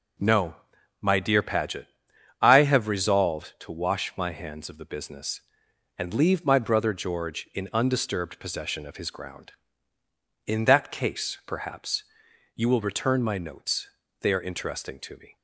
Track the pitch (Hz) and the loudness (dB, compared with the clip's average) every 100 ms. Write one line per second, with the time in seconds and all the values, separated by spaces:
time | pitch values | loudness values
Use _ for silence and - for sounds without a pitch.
0 | _ _ 104 110 85 - _ _ _ _ | _ _ 4 4 2 -8 _ _ _ _
1 | 98 98 95 104 - 90 73 - - _ | 2 2 4 2 2 -4 -4 -8 -12 _
2 | _ _ _ _ 117 135 143 139 107 101 | _ _ _ _ 8 8 8 4 2 0
3 | 95 98 92 78 - _ - 82 87 98 | 4 4 4 0 -8 _ -12 -4 -2 -2
4 | - - 87 82 82 76 - 78 78 76 | -4 -4 -4 -4 -10 -10 -12 -12 -10 -8
5 | - 71 - - _ _ _ _ _ - | -8 -8 -8 -8 _ _ _ _ _ -8
6 | 90 110 170 185 147 135 113 110 107 95 | -4 2 2 2 2 2 4 2 2 -2
7 | 95 87 82 78 - - 92 113 127 127 | -4 -4 -4 -8 -10 -8 -4 0 0 0
8 | - 95 87 - 90 - 76 - 73 - | -2 -4 -4 -8 -8 -8 -8 -8 -10 -10
9 | 82 - 71 69 - _ _ _ _ _ | -10 -10 -14 -16 -20 _ _ _ _ _
10 | _ _ _ _ - 110 110 143 - - | _ _ _ _ -4 0 6 4 4 -4
11 | 107 - - - - 80 - - - - | -4 -2 -8 -8 -8 -8 -8 -10 -8 -8
12 | _ _ _ _ _ - 117 123 101 - | _ _ _ _ _ -2 2 2 0 -2
13 | 135 131 113 98 82 69 - - - _ | 0 0 0 -2 -6 -10 -6 -6 -8 _
14 | _ _ 104 95 87 90 82 71 - 67 | _ _ 0 0 -2 -6 -6 -6 -8 -12
15 | - 69 - _ | -14 -16 -18 _